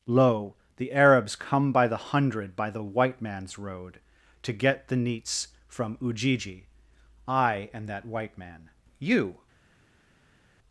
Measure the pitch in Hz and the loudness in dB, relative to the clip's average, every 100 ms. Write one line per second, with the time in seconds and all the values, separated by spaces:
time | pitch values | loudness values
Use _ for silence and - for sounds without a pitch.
0 | - 120 127 110 101 - _ - 123 139 | 2 4 4 2 -6 -16 _ -10 -4 6
1 | 143 131 104 - - 139 139 127 120 110 | 8 8 4 -10 -2 0 2 4 2 0
2 | - 143 139 110 98 90 107 107 104 104 | -2 0 2 -2 -8 -6 -6 -6 -4 0
3 | 127 127 113 98 95 - 101 92 90 - | 0 0 -8 -8 -10 -12 -12 -12 -14 -18
4 | _ _ _ _ - 104 135 135 - 127 | _ _ _ _ -8 2 2 2 -2 -2
5 | 120 117 - - - _ _ - 113 113 | 0 -4 -6 -8 -8 _ _ -6 -6 -4
6 | 123 110 131 123 101 92 - _ _ _ | -6 -2 0 0 -4 -14 -20 _ _ _
7 | _ _ - 131 123 104 104 117 104 101 | _ _ -2 2 2 0 -6 -12 -8 -10
8 | 113 113 110 - 90 82 80 _ _ _ | -6 -8 -8 -12 -18 -18 -20 _ _ _
9 | 143 233 101 - _ _ _ _ _ _ | 0 0 0 -8 _ _ _ _ _ _
10 | _ _ _ _ _ _ _ | _ _ _ _ _ _ _